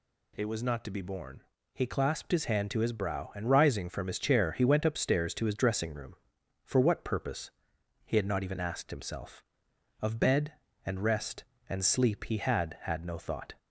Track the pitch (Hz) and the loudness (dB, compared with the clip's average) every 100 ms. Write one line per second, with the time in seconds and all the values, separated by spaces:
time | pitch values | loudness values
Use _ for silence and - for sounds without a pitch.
0 | _ _ _ - 107 110 123 117 - 95 | _ _ _ -6 -4 -2 -2 -2 -4 -6
1 | 92 95 67 67 _ _ _ - 127 - | -4 -6 -8 -14 _ _ _ -4 -2 0
2 | 135 156 - 170 - 104 101 113 120 110 | 0 0 -2 -2 2 0 0 0 0 0
3 | 92 73 76 101 110 135 156 107 87 - | -4 -4 -6 -6 4 6 6 4 -4 -4
4 | 92 - - 123 85 - 123 147 156 - | -4 -4 2 4 4 2 4 4 2 -2
5 | - 95 82 - 110 101 123 110 82 73 | 0 2 0 0 -2 2 2 2 -4 -6
6 | 67 - _ _ _ _ _ 131 135 170 | -12 -18 _ _ _ _ _ 4 4 2
7 | - 92 69 65 - _ _ _ _ _ | -2 -2 -2 -8 -12 _ _ _ _ _
8 | _ 110 101 98 95 92 90 82 - 76 | _ 0 2 -2 -2 -4 -4 -6 -8 -10
9 | - 69 62 - _ _ _ _ _ _ | -8 -10 -10 -18 _ _ _ _ _ _
10 | 110 113 131 139 151 _ _ _ - 95 | -4 0 2 2 -2 _ _ _ -6 -2
11 | 107 107 - - - _ _ 95 92 - | 0 0 -4 -12 -18 _ _ -2 0 4
12 | 123 107 - 110 - 107 82 - - 80 | 2 2 -4 -2 0 0 -2 -4 -4 -4
13 | 87 85 - 73 - - _ | -2 -6 -4 -6 -6 -18 _